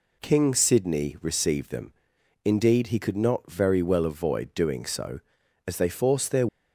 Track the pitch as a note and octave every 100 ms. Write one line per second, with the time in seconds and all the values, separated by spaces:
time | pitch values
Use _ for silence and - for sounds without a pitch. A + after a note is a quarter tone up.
0 | _ _ - D3+ D3 B2+ - A#2+ F2+ D2+
1 | D2 C#2+ D#2+ - F2+ D2 C2 B1 G#1 _
2 | _ _ _ _ G2+ G#2+ A2+ A#2+ A#2 G#2+
3 | - G2 A#2 B2 - - F#2+ F#2+ F2 F2+
4 | E2 D2 E2 A1+ B1+ - D#2+ B1+ - -
5 | G#1 B1+ _ _ _ _ - - F2+ -
6 | B2+ C#3 - C3+ A#2 _ _